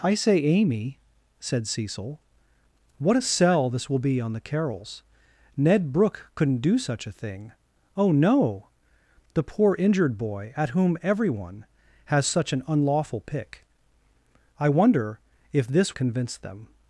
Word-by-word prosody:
"I 185 +4 +3
say, 210 -2 +4
Amy," 140 - +1 0.4
said 120 -4 -4
Cecil, 115 +7 -6 0.8
"what 190 - +3
a - - +2
sell 175 - +3
this 125 +2 -5
will 135 -1 0
be 130 0 0
on 115 -2 -5
the 110 - -8
Carrolls! 155 +3 -6 0.5
Ned 160 +2 +3
Brooke 205 +4 +1
couldn't 135 -7 0
do 185 - +3
such 250 - -6
a 110 - -10
thing 105 +1 -12 0.5
oh, 200 -1 +3
no! 145 - +3 0.6
The 160 - 0
poor 205 +4 +2
injured 185 - +2
boy 105 +1 -8
at 150 0 -1
whom 180 -2 +1
everyone 115 - -2 0.4
has 145 -2 +2
such 165 +1 0
an 135 -2 -2
unlawful 145 -5 0
pick! - - -10 0.9
I 145 - +1
wonder 145 - +3 0.3
if 140 -4 0
this 185 +8 +2
convince 125 -2 -4
them." 105 +4 -16
145 Hz, 145 wpm, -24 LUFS, 115-180 Hz, 0.9 s, say